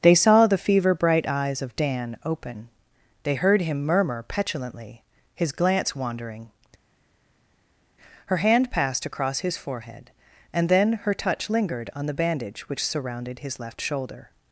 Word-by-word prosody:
They 170 +1 +9
saw 220 +5 +8
the 200 -2 +3
fever 185 -1 +3
bright 165 -1 +3
eyes 140 -1 -2
of 125 -4 -7
Dan 125 -6 -3
open. 120 -8 -6 0.5
They 145 -1 -1
heard 195 +7 +4
him 150 -4 -3
murmur 160 -8 +1
petulantly, 125 - -6 0.3
his 170 -4 -1
glance 185 +4 +1
wandering. 115 -3 -7 1.8
Her 185 - 0
hand 235 +7 +4
passed 130 -3 0
across 135 -1 -3
his 180 -2 -2
forehead, 120 -3 -10 0.4
and 170 0 +1
then 195 +5 +5
her 205 - +1
touch 200 - -3
lingered 195 - -1
on 145 +1 -5
the 150 - -3
bandage 145 -9 -3
which 140 - -2
surrounded 125 -3 -5
his 140 -3 -7
left 115 -2 -11
shoulder. 135 -3 -5
145 Hz, 150 wpm, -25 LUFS, 125-185 Hz, 1.8 s, They